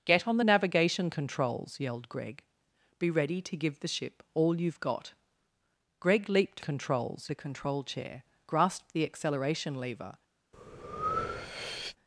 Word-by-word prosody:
"Get 175 +4 +7
on 230 0 +3
the 240 - +5
navigation 185 -5 +5
controls!" 140 -5 -3
yelled 120 -3 -5
Greg. - - -8 0.6
"Be 175 -1 +2
ready 165 +3 +1
to 185 +1 -7
give 150 -2 -2
the 170 - -5
ship 165 - -4
all 165 +2 +4
you've 170 -3 -2
got." - - -3 0.9
Greg 205 +3 +4
leaped 195 -1 +3
controls 135 -1 -3
the 150 - -4
control 140 -1 -4
chair, 125 +1 -8 0.2
grasped 175 +5 +2
the 160 -3 +2
acceleration 150 -1 -2
lever. 125 -2 -8
160 Hz, 130 wpm, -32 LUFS, 140-175 Hz, 0.9 s, Get